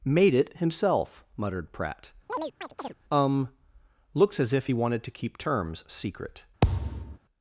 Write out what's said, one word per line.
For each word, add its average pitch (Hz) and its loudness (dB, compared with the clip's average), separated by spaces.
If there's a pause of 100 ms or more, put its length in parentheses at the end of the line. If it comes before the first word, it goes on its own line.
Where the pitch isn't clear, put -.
"Made 165 6
it 131 2
himself!" 165 0 (140)
muttered 95 -4
Pratt. - -8 (1000)
"Um! 139 2 (640)
looks 190 2
as 123 2
if 131 0
he 131 -2
wanted 117 0
to - -10
keep - -8
terms 87 -4
secret. - -10 (960)